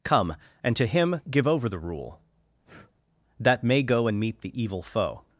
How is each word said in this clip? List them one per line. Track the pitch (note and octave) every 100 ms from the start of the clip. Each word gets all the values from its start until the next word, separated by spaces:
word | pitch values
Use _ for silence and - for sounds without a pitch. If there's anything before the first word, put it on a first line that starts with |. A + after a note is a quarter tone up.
Come | - C3+ F2 D#2 - _
and | B2+
to | A2+
him | A#2 E3 E3+ E3+ -
give | C3+ C3+
over | D#3+ A#2+
the | F#2
rule, | E2+ D#2 B1 - _ _ _ _ _ - - _ _ _ _ _
That | A#2+ B2
may | A#2+ C3+
go | B2+ A#2+ A#2
and | G#2
meet | A2 G#2+
the | F#2+ B2
evil | A2 F#2+
foe. | - A2+ F2 A1 _